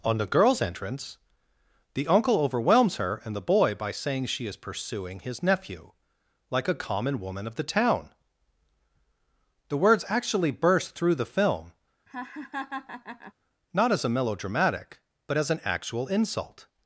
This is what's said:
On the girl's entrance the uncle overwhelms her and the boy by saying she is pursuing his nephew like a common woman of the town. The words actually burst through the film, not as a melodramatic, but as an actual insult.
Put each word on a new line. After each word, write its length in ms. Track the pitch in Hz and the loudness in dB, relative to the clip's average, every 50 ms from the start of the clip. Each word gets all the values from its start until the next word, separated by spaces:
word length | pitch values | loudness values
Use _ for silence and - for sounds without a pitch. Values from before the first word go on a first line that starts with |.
| - | 0
On 140 | 113 113 | 0 0
the 80 | 110 107 | 0 0
girl's 360 | 95 - 151 202 247 262 - | 2 4 4 6 4 4 2
entrance 560 | 117 110 113 - 98 95 123 139 - - - _ _ _ _ _ _ _ _ _ _ _ _ _ _ _ _ | -2 -4 -4 -6 -8 -8 -8 -8 -10 -14 -16 _ _ _ _ _ _ _ _ _ _ _ _ _ _ _ _
the 140 | 135 147 | -6 0
uncle 320 | 165 170 220 226 - 226 165 | 4 4 4 4 4 2 2
overwhelms 560 | 147 131 - 120 117 147 208 254 247 185 - | 2 2 0 0 4 6 6 6 6 4 2
her 260 | - 101 90 101 107 - | 0 -2 -2 -2 -4 -6
and 100 | 113 104 | -6 -6
the 60 | 104 | -6
boy 340 | 95 - 185 214 180 120 104 | 0 2 4 4 4 2 2
by 160 | - 107 101 | -2 -4 -6
saying 360 | 98 - - 147 135 131 131 | -6 -4 -4 -4 -2 -2 -4
she 200 | 117 - - 123 | -4 -4 -6 -6
is 80 | 104 92 | -8 -8
pursuing 640 | - - 101 95 - - - 120 104 92 90 92 95 | -8 -10 -10 -10 -8 -8 -6 -6 -6 -6 -8 -10 -8
his 240 | - 127 123 - 175 | -8 -8 -8 -2 2
nephew 480 | 185 196 185 - - 120 - - - _ _ _ _ _ _ _ _ _ _ _ _ | 2 2 2 0 -12 -12 -12 -14 -20 _ _ _ _ _ _ _ _ _ _ _ _
like 180 | 131 131 127 | -2 0 0
a 80 | - 135 | 0 -2
common 440 | 135 - - 104 98 113 139 143 113 | -2 -2 -2 -2 0 0 -2 -2 -4
woman 280 | 92 92 92 98 104 | -6 -6 -8 -6 -8
of 80 | 107 107 | -8 -6
the 80 | - 151 | -6 -6
town. 500 | - - 202 233 247 160 87 76 - _ _ _ _ _ _ _ _ _ _ _ _ _ _ _ _ _ _ _ _ _ _ _ _ _ _ _ _ _ _ _ _ | 0 2 2 4 4 2 0 -2 -12 _ _ _ _ _ _ _ _ _ _ _ _ _ _ _ _ _ _ _ _ _ _ _ _ _ _ _ _ _ _ _ _
The 80 | 147 | -2
words 280 | 139 170 208 226 185 - - | 2 4 4 4 4 2 -4
actually 420 | 196 240 - - - 196 175 151 | -4 -4 -2 -2 0 0 0 0
burst 440 | 120 - - 170 190 175 - - _ | 0 2 4 4 4 4 0 -4 _
through 200 | - 170 175 170 | 0 0 2 2
the 100 | 131 117 | 2 -2
film, 480 | - - - 208 180 110 80 80 85 _ _ _ _ _ _ _ _ - 254 254 - - 302 277 - - 269 269 - 277 269 269 - - 247 _ - 240 _ - 208 _ _ _ _ _ _ _ _ - | -2 0 0 2 2 0 -2 -6 -14 _ _ _ _ _ _ _ _ -14 -12 -12 -12 -12 -14 -14 -10 -8 -10 -8 -8 -10 -12 -12 -12 -16 -16 _ -16 -18 _ -20 -20 _ _ _ _ _ _ _ _ 0
not 180 | 185 220 247 | 2 2 2
as 120 | 220 - - | 2 0 0
a 60 | 123 | 0
melodramatic, 920 | 117 131 127 113 104 - - 95 104 143 185 165 101 - - _ - _ _ _ _ _ _ | 0 0 0 0 -2 -4 -4 -4 0 2 2 2 0 -2 -10 _ -20 _ _ _ _ _ _
but 100 | - 143 | -2 -2
as 140 | 151 151 - | -2 0 0
an 100 | 160 - - | -2 -2 0
actual 440 | 101 90 85 - - 117 117 131 | -2 -2 -2 -4 -6 -4 -4 -2
insult. 600 | - 190 208 220 208 - 104 85 - - - - _ _ _ _ | 0 0 0 0 0 -2 -6 -6 -8 -14 -20 -20 _ _ _ _